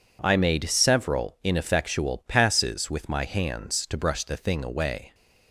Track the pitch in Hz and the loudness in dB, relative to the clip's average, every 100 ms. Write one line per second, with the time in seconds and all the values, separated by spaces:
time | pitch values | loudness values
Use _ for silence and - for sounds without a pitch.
0 | _ - 95 98 87 80 90 - - 127 | _ -4 2 4 4 2 0 2 4 4
1 | - 69 57 _ 98 87 - 85 - - | 2 -2 -2 _ 0 0 2 0 0 -4
2 | 71 64 - 123 113 - 60 53 - 76 | -2 -4 0 2 4 2 0 -4 -4 -6
3 | - 73 69 104 85 58 - - - 78 | -4 -4 -2 -2 -4 -6 -4 -6 -4 -2
4 | 82 73 - 71 - 85 62 65 76 60 | -2 -2 -6 -4 -2 -2 -2 -2 -2 -2
5 | - _ _ _ _ | -10 _ _ _ _